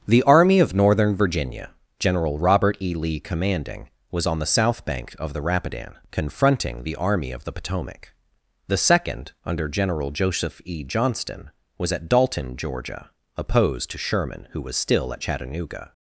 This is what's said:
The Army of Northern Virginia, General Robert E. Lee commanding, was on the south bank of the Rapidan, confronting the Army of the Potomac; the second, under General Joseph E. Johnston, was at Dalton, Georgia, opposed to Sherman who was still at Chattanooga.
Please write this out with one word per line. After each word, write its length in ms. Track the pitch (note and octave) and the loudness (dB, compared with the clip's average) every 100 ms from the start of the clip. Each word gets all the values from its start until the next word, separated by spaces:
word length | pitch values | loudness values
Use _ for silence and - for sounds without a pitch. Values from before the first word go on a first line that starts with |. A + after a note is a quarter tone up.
| - | 4
The 160 | A#2+ | 4
Army 360 | C#3 D3+ F#3 F#3+ | 8 8 8 6
of 140 | D#3+ | 4
Northern 420 | F#2+ G2+ G#2 G#2 | 6 6 6 2
Virginia, 600 | G2 G2 E2 C2 A1+ - _ _ _ | 2 0 0 -4 -8 -14 _ _ _
General 400 | G2 F2+ D#2+ D2+ | 0 2 0 2
Robert 360 | F2 G2+ G#2 G#2 | 4 4 2 0
E. 140 | F#2 | -4
Lee 240 | E2 E2 D#2 | -2 -2 -4
commanding, 720 | - E2 F#2+ F2+ C#2 G2+ A1 _ _ | -4 -2 0 -2 -4 -10 -14 _ _
was 160 | F2 | -2
on 140 | E2+ E2 | 0 0
the 80 | D2+ | 0
south 360 | - A2+ A#2 | 2 2 0
bank 320 | - B1+ A1+ - | -4 -6 -8 -10
of 140 | D#2 | -8
the 100 | D2 | -4
Rapidan, 500 | D2+ F2+ - B1 - - _ | -2 -2 -4 -10 -12 -18 _
confronting 720 | - D2+ - C3+ C3+ - A#1+ | -6 -6 2 2 2 -2 -6
the 140 | C2+ | -8
Army 360 | D2+ F#2 G2+ C2 | -4 0 0 -2
of 120 | B1 | -8
the 80 | - | -8
Potomac; 600 | - - F#2 C#2 - - _ _ _ _ _ - | -10 -6 -6 -6 -12 -20 _ _ _ _ _ -4
the 100 | - | 0
second, 560 | - F3 - G#1+ - _ | 4 2 2 -8 -12 _
under 240 | - E2 D2+ | -6 -4 -2
General 420 | D2+ G2 D#2+ C#2+ | 0 0 0 -4
Joseph 520 | D2 F#2+ - D#2+ - | 0 -2 0 -4 -8
E. 220 | - E2 C2+ | -10 -8 -4
Johnston, 640 | A2 B2+ A2+ - G2 - _ _ _ | 0 0 -2 -8 -10 -14 _ _ _
was 140 | F2 | -4
at 160 | E2 E2 | -4 2
Dalton, 480 | B2 C3 - C2 B1+ | 4 4 0 -6 -6
Georgia, 540 | D#2 B1+ A#1+ G1+ - _ _ - | -6 -6 -8 -12 -14 _ _ -10
opposed 540 | D2 A#2+ F#2 B1 - | 2 4 4 0 -8
to 80 | - | -8
Sherman 500 | - G2+ D#2 G1+ - | -2 -2 -2 -8 -10
who 100 | - | -8
was 160 | B1+ - | -6 -6
still 360 | - A2 B1+ | 2 2 2
at 80 | A#1+ | -6
Chattanooga. 760 | - C#2+ B1+ D#2 E2 - - _ | -6 -6 -4 -6 -6 -10 -14 _